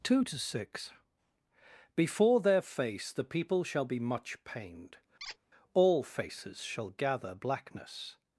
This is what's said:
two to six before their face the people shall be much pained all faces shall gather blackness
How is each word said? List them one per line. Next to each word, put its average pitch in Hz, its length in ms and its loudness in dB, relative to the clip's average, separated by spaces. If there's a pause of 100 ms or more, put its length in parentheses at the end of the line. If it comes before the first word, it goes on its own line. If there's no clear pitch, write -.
two 262 200 4
to 147 160 -4
six - 500 -8 (1040)
before 214 440 6
their 190 240 4
face 110 500 -4
the 135 100 -4
people 170 400 0
shall 139 220 -2
be 123 140 -4
much 120 440 -4
pained 87 540 -12 (760)
all 180 300 6
faces - 580 -8
shall - 280 -6
gather 123 460 -2
blackness - 800 -8 (220)